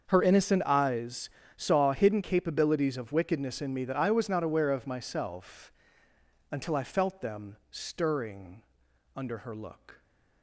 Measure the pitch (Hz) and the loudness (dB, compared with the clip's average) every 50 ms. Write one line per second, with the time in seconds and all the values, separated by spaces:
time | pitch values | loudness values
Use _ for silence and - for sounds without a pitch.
0 | _ - 190 185 180 180 190 202 190 - 196 190 - 143 143 143 143 135 123 117 | _ 4 4 6 6 8 6 6 6 4 2 2 4 2 2 4 4 2 0 -2
1 | 117 120 123 - - - _ - _ - _ - - - 170 147 143 139 135 - | -4 -8 -10 -12 -14 -14 _ -20 _ -20 _ -12 0 2 4 6 6 4 4 4
2 | 202 196 202 214 190 - 185 180 - 170 147 147 151 151 156 143 143 135 120 131 | 4 4 4 2 -2 0 -2 0 0 0 0 2 2 2 4 2 2 0 -2 -4
3 | 120 107 143 160 170 - 165 139 139 131 120 - 147 135 131 131 127 120 131 143 | -8 -2 0 0 0 0 -2 -2 -2 -6 -6 -6 -6 -4 -4 -4 -4 -4 -2 0
4 | 156 196 226 233 214 - 196 175 170 160 156 160 156 143 139 131 - 139 127 127 | 0 2 2 0 0 0 -2 0 0 0 0 2 2 2 0 -2 -4 -8 -8 -8
5 | - - - 165 123 95 87 90 - - - - - - _ _ _ _ _ _ | -8 -8 -6 -6 -6 -6 -8 -12 -14 -16 -20 -20 -20 -20 _ _ _ _ _ _
6 | _ _ _ _ _ _ _ _ _ _ 147 139 - 170 160 139 127 - - 196 | _ _ _ _ _ _ _ _ _ _ -10 -8 -4 -2 -2 -2 -2 -2 -2 -2
7 | 185 190 185 - - 113 107 104 104 101 107 _ _ _ - - - - - - | -2 -2 -2 -6 -8 -8 -8 -8 -12 -14 -16 _ _ _ -16 -14 -14 -12 -6 -2
8 | 170 156 151 143 120 107 98 98 95 90 90 110 _ _ _ _ _ _ _ _ | -2 -2 0 -2 -4 -6 -10 -14 -16 -16 -18 -20 _ _ _ _ _ _ _ _
9 | _ _ _ 139 135 120 120 104 - 123 110 107 107 85 - _ _ - - _ | _ _ _ -10 -8 -8 -8 -10 -10 -12 -10 -10 -12 -12 -14 _ _ -20 -20 _
10 | _ _ _ _ _ _ _ _ | _ _ _ _ _ _ _ _